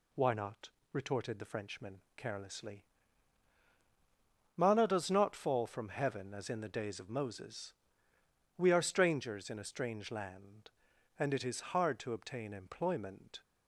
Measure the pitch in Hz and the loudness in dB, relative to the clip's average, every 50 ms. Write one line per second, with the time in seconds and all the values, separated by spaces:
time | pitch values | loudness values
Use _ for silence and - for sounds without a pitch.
0 | _ _ _ - 135 127 117 107 101 101 104 _ - - _ _ _ _ - 143 | _ _ _ 4 4 4 4 2 -2 -6 -8 _ -18 -20 _ _ _ _ -6 -6
1 | - - 139 120 104 - 113 101 107 - - 110 101 98 - - 107 101 95 98 | -2 0 -2 -2 0 -4 -6 -6 -8 -6 -6 -6 -6 -6 -12 -10 -10 -12 -12 -14
2 | _ _ _ - - 120 104 101 98 95 - - - 107 101 98 _ _ _ _ | _ _ _ -6 -6 -4 -4 -4 -6 -8 -10 -10 -10 -10 -12 -12 _ _ _ _
3 | _ _ _ _ _ _ _ _ _ _ _ _ _ _ _ _ _ _ _ _ | _ _ _ _ _ _ _ _ _ _ _ _ _ _ _ _ _ _ _ _
4 | _ _ _ _ _ _ _ _ _ _ _ - 170 190 214 226 226 196 190 180 | _ _ _ _ _ _ _ _ _ _ _ 6 6 8 8 8 6 6 4 2
5 | 143 - 185 202 208 190 - - - 165 135 123 117 - - 127 113 98 - 117 | 4 4 4 4 4 4 2 -4 0 2 2 2 0 -2 -4 -8 -8 -6 -4 -2
6 | 139 131 104 101 95 98 104 101 95 - 123 110 107 101 - 120 107 104 95 - | -2 -2 -2 -4 -10 -8 -10 -8 -6 -4 -4 -4 -6 -4 -4 -4 -4 -4 -6 -8
7 | 101 92 113 139 147 120 101 - - 110 110 - - - _ _ _ _ _ _ | -10 -4 -4 -2 -2 -2 -6 -8 -12 -12 -12 -12 -14 -14 _ _ _ _ _ _
8 | _ _ _ _ _ _ _ _ _ _ _ - 175 180 175 175 165 - - - | _ _ _ _ _ _ _ _ _ _ _ 4 6 8 8 6 4 2 4 6
9 | 185 175 160 131 - 123 104 101 95 - 117 107 98 - - - 131 120 113 107 | 6 6 6 2 0 -4 -6 -6 -6 -6 -6 -6 -8 -8 -4 -4 -2 -2 -2 -6
10 | 104 - 120 107 101 95 92 95 98 98 101 110 _ - _ _ _ _ _ _ | -6 -6 -4 -4 -4 -6 -8 -14 -18 -18 -20 -20 _ -20 _ _ _ _ _ _
11 | _ _ _ - 151 143 139 127 120 127 117 - - - - 180 180 160 127 - | _ _ _ -2 0 0 0 0 -2 -4 -6 -6 -8 -2 0 2 2 2 0 -2
12 | - 127 117 98 - - - 120 110 104 101 98 95 - - - 170 180 180 123 | -4 -6 -6 -6 -6 -10 -8 -8 -8 -8 -10 -10 -12 -14 -6 -2 -2 0 0 -2
13 | 98 95 95 - - - - - _ _ _ _ _ | -4 -8 -10 -14 -18 -18 -18 -20 _ _ _ _ _